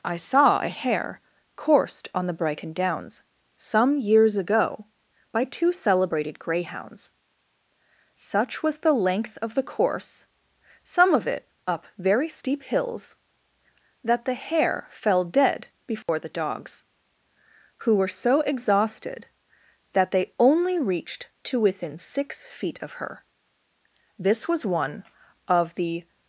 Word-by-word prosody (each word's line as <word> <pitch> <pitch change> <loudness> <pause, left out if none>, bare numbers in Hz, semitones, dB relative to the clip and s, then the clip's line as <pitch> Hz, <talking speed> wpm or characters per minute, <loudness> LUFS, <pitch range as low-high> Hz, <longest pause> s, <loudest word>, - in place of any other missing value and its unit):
I 175 - -3
saw 265 +12 +5
a - - -2
hare - - -2 0.3
coursed 300 -2 +2
on 185 -1 -1
the 175 - -2
Brighton 160 -1 -4
Downs 185 +2 -3 0.3
some 245 +7 +2
years 220 -3 +5
ago 210 +2 +1 0.5
by 225 +3 +1
two 340 +7 +1
celebrated 185 - 0
greyhounds. 170 +1 -5 1.0
Such - - -2
was 310 -1 0
the 315 -1 +4
length 215 -1 0
of 225 -1 -5
the 270 - +1
course, - - -2 0.6
some 360 -1 +5
of 255 - +2
it - - -3 0.2
up 170 -3 -2
very 200 - +3
steep 275 -2 -4
hills, 480 - -3 0.9
that 235 +1 +1
the 255 - 0
hare 315 +5 0
fell 185 -4 +2
dead 260 +11 +2 0.2
before 215 -9 -2
the - - -9
dogs, - - -5 1.0
who 225 -4 +3
were 190 -1 +2
so 240 +10 +2
exhausted 245 - 0 0.7
that 190 -1 +3
they 185 -1 0
only 340 +8 +5
reached 245 - -3
to 255 - 0
within 185 -7 0
six 280 - -4
feet - - -7
of - - -10
her. - - -9 0.9
This 205 - +1
was 340 -4 0
one 180 0 -2 0.5
of 170 -1 +3
the 170 -1 -4
220 Hz, 130 wpm, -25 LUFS, 185-280 Hz, 1.0 s, saw